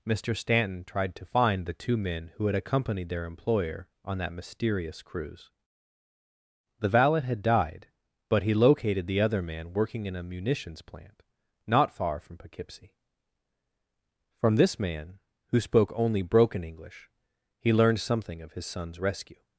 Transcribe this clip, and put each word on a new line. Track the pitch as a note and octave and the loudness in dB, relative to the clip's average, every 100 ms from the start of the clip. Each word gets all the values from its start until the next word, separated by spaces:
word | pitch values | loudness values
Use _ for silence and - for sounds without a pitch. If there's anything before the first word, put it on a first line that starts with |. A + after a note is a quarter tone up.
Mister | A2+ A2 - | -2 -2 -2
Stanton | A2 - A#2 G#2 F#2 | -4 0 0 0 -6
tried | F#2 G2 F#2+ | -6 -2 -2
to | - | -4
find | - B2 A#2 F#2+ E2+ | -2 2 2 2 -4
the | |
two | - - A#2 | -6 -2 0
men | F#2+ E2 E2 - | 0 -4 -8 -4
who | G#2 | 0
had | G2 | 0
accompanied | - C3+ B2 G2 F2 | 0 -2 0 -4 -4
their | F2 E2+ | -6 -6
employer | E2 - A2+ E2 F2+ F#2 _ | -6 0 0 0 -6 -14 _
on | - F#2+ | -6 -4
that | E2+ | -4
mysterious | F2 - - A#2 G2+ E2 - | -8 -14 -4 -2 -2 -4 -10
cruise. | - F2 D2+ F2 - _ _ _ _ _ _ _ _ _ _ _ _ _ | -10 -8 -8 -12 -20 _ _ _ _ _ _ _ _ _ _ _ _ _
The | G#2 | 2
valet | A2+ C#3 D#3+ | 4 4 2
had | B2+ A#2 | -2 -2
died, | A2 A2+ D#2+ F2+ - _ _ _ _ | 2 2 2 -6 -20 _ _ _ _
but | G#2+ | 0
he | G2 | 2
located | G#2+ A#2+ D3 G#2+ F#2+ F2+ | 4 6 6 2 -2 0
the | F#2+ | 0
other | G#2+ G#2+ | 2 0
man | E2+ D#2+ E2 | -4 -8 -6
working | F#2+ A2 A2+ G2+ | -4 -2 -4 -8
in | F#2 | -8
a | |
munitions | F2 F2+ G2+ C#3+ - E2 | -8 -6 -4 -4 -6 -16
plant | - D#2+ F2 _ _ _ _ _ - | -18 -20 -20 _ _ _ _ _ 0
not | A#2+ D3 | 0 0
far | - F2 D2 | -2 -4 -4
from | - F2 | -10 -20
Poughkeepsie. | - - - - - _ _ _ _ _ _ _ _ _ _ _ _ _ _ _ | -16 -14 -14 -16 -20 _ _ _ _ _ _ _ _ _ _ _ _ _ _ _
From | A#2 A2 | 4 6
this | F#3 - | 4 2
man, | F#2+ D#2 D#2+ F#2+ _ _ _ | -4 -4 -8 -16 _ _ _
who | A#2+ | 0
spoke | - A#2 G2+ | 4 4 4
only | - A#2 G#2 | 0 0 0
broken | F2 A2+ A#2 G2+ | 4 6 6 2
English, | E2 D#2+ D#2+ - - _ _ _ _ _ | -8 -12 -18 -20 -20 _ _ _ _ _
he | A#2 | 2
learned | A2 A2+ A2 | 6 6 4
something | - A#2 G2+ E2 | 0 -2 -2 -12
of | D#2+ | -12
his | - - | -12 -10
son's | F#2+ E2+ E2+ | -8 -8 -2
rescue. | G2 F#2+ - - _ | -2 -2 -14 -20 _